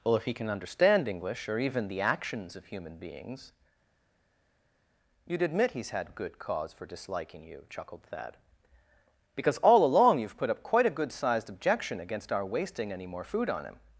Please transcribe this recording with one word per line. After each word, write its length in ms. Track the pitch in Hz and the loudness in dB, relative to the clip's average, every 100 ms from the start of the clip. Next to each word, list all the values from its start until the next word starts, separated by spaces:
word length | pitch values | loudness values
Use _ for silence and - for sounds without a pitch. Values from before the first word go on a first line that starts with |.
"Well, 120 | 113 | 4
if 100 | 113 | 2
he 80 | 123 | 0
can 160 | 117 113 | -4 -4
understand 580 | 101 92 - 185 208 123 | -4 -8 4 6 6 2
English, 400 | 90 92 123 - | -4 -4 -6 -4
or 120 | 110 | -2
even 280 | 135 127 101 | 0 -2 -2
the 140 | 95 | 0
actions 540 | 101 151 - 120 87 | 0 0 -4 -8 -10
of 120 | 92 - | -14 -12
human 300 | 101 82 82 | -10 -10 -12
beings, 560 | 85 71 - 131 - _ _ _ _ _ _ _ _ _ _ _ _ _ _ _ _ _ | -12 -12 -12 -12 -16 _ _ _ _ _ _ _ _ _ _ _ _ _ _ _ _ _
you'd 180 | - 170 | -8 -2
admit 280 | 170 170 247 | 0 2 0
he's 200 | 123 107 | -2 -4
had 260 | 101 87 - | -6 -6 -6
good 220 | 90 - | -8 -8
cause 320 | - 85 80 | -6 -4 -4
for 120 | - | -10
disliking 600 | 78 87 - 90 82 80 | -14 -14 -6 -6 -6 -14
you," 200 | 80 76 - | -16 -16 -14
chuckled 320 | - 78 87 | -14 -12 -16
Thad; 360 | _ 82 - _ _ _ _ _ _ _ _ _ _ - | _ -12 -12 _ _ _ _ _ _ _ _ _ _ -2
"because 220 | 147 - | 0 6
all 260 | 190 233 | 8 8
along 340 | 147 156 240 156 | 8 8 6 6
you've 180 | 107 - | 0 -4
put 140 | 127 | -2
up 140 | 107 | -2
quite 220 | - 226 233 | 2 4 4
a 40 | |
good 220 | 151 143 | 0 -4
sized 360 | - 131 113 - | -2 0 0 -2
objection 520 | 95 175 233 - 104 | -2 0 0 -2 -8
against 320 | 87 107 - | -6 -8 -4
our 120 | 104 | -4
wasting 460 | 98 120 185 - 107 | -2 -2 -4 -6 -6
any 160 | 92 90 | -6 -8
more 160 | 87 | -8
food 300 | 92 208 233 | -6 -4 -2
on 160 | 87 65 | -4 -8
him. 140 | - - | -14 -20